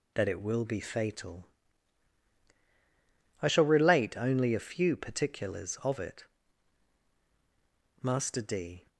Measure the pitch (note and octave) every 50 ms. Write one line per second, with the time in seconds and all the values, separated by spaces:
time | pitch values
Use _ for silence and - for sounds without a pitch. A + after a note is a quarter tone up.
0 | _ _ _ - G#2 G2 F2+ E2+ G2+ G#2 A2+ A#2 A#2 A2 A2+ G2+ - - - A#2
1 | A2 G#2+ - - - - F2 F2+ F2+ _ _ _ _ _ _ _ _ _ _ _
2 | _ _ _ _ _ _ _ _ _ _ _ _ _ _ _ _ _ _ _ _
3 | _ _ _ _ _ _ _ _ - D3 - F3 D#3 D3 D#3 D3 D3+ E3+ F3+ D3
4 | A2 - - G#2 A#2 C3 C3+ C3 B2+ A#2+ A2+ G2+ - - - - F3+ F3+ C3+ -
5 | - - - - D3 C#3+ - - - F#2+ F2+ F#2 F#2 F#2 - - - C3+ C3+ -
6 | F2+ D#2+ - - - _ _ _ _ _ _ _ _ _ _ _ _ _ _ _
7 | _ _ _ _ _ _ _ _ _ _ _ _ _ _ _ _ _ _ _ _
8 | - B2+ B2+ C3+ - - - B2+ G#2+ - G#2+ G2 F2 E2+ F2+ F2+ _ _ _